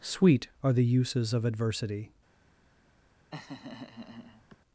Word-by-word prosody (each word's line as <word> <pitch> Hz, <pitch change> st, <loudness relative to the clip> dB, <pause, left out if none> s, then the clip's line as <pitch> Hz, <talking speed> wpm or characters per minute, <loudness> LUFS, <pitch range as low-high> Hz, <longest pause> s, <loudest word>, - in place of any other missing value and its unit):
Sweet 170 Hz, -11 st, +3 dB, 0.2 s
are 135 Hz, -1 st, +3 dB
the 125 Hz, +1 st, +3 dB
uses 125 Hz, -1 st, 0 dB
of 120 Hz, -2 st, -1 dB
adversity. 110 Hz, -2 st, -5 dB
120 Hz, 75 wpm, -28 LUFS, 110-125 Hz, 0.2 s, Sweet